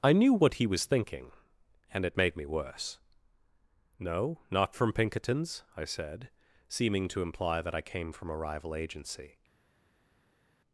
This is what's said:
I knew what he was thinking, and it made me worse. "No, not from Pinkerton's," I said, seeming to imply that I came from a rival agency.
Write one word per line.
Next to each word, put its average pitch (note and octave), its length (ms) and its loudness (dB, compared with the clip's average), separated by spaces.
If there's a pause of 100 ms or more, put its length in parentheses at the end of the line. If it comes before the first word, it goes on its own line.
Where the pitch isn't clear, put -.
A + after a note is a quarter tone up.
I C#3 100 8
knew A#3+ 200 8
what E3+ 220 6
he A#2+ 100 2
was F#2+ 200 2
thinking, D#2 460 -2 (600)
and F#2 120 -2
it F2 120 -2
made F2 220 2
me D2+ 80 -6
worse. C#2+ 560 -6 (960)
"No, G#2 400 -2 (100)
not F#2+ 240 2
from A2+ 200 2
Pinkerton's," A#2+ 720 -2 (100)
I D#2+ 80 -8
said, D#2+ 480 -8 (380)
seeming G2+ 400 0
to F#2 140 -4
imply E2 380 -2
that E2 140 -4
I D#2+ 60 -2
came E2 320 -8
from - 160 -12
a D#2 80 -6
rival D#2 400 -6
agency. D2+ 640 -10 (1300)